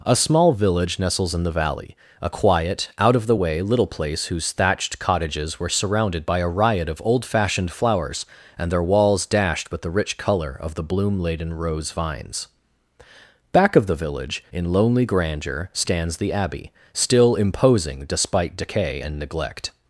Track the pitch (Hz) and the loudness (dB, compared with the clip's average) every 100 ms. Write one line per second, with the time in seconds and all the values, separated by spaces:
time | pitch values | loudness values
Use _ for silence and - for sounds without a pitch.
0 | - 123 - 156 175 107 104 87 87 - | 2 2 4 4 4 4 2 2 0 -2
1 | 90 - 90 85 85 82 78 71 - - | -2 0 -2 0 -2 0 -2 -4 -10 -20
2 | _ _ 87 - 104 87 85 98 - - | _ _ -8 2 4 4 0 -4 -8 2
3 | 110 123 107 113 85 78 98 123 95 - | 4 4 2 2 2 0 0 2 0 -2
4 | 76 76 - 85 - - 92 - - - | -6 -4 -4 -4 -4 0 2 2 -4 -4
5 | - 87 80 73 78 - 85 - 101 104 | 0 0 0 -4 -6 -6 -4 -2 0 2
6 | 107 85 80 90 87 87 110 101 80 78 | 2 -2 -2 -2 0 2 2 2 -2 -4
7 | 110 123 - 113 98 - 90 - 120 101 | 0 0 2 0 0 -2 -4 -2 0 0
8 | 69 - - - - - 85 87 87 101 | -2 -8 -12 -18 -20 -6 -2 0 2 4
9 | 104 98 - 104 95 78 - 87 85 92 | 4 2 2 2 2 -2 -6 -8 -4 -2
10 | - - - 98 76 - 80 80 80 92 | -4 -4 0 0 -2 -8 -8 -6 -2 0
11 | 101 98 85 80 80 80 82 78 76 - | 0 0 -2 -4 -6 -4 -4 -4 -4 -4
12 | 80 71 - - - _ _ _ _ _ | -4 -6 -10 -12 -12 _ _ _ _ _
13 | - - - _ _ 170 202 156 98 78 | -20 -20 -20 _ _ 4 6 4 2 -2
14 | 78 71 64 - _ 90 87 92 113 123 | -4 -6 -8 -10 _ -6 0 2 4 2
15 | 127 95 80 76 76 67 90 - - 87 | 2 0 0 -4 -6 -6 -6 -6 -2 0
16 | 82 80 101 95 90 71 - _ _ - | -2 -2 -2 -2 -4 -6 -12 _ _ -6
17 | - 123 120 107 101 - 131 117 78 67 | 2 6 6 6 2 4 4 4 0 -8
18 | 71 87 - 95 87 - 80 110 80 67 | -6 -4 0 0 -2 -6 -4 -2 -2 -4
19 | 76 73 71 80 67 - - _ | -8 -8 -6 -6 -6 -8 -12 _